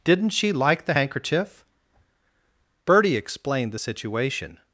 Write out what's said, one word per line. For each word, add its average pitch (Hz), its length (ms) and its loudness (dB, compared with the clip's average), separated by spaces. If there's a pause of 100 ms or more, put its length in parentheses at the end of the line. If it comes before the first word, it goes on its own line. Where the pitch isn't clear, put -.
Didn't 185 280 2
she 208 200 -2
like 147 340 2
the 160 100 0
handkerchief?" 147 720 -2 (1200)
Bertie 185 320 4
explained 123 560 -4
the 110 60 -8
situation. 110 800 -6 (160)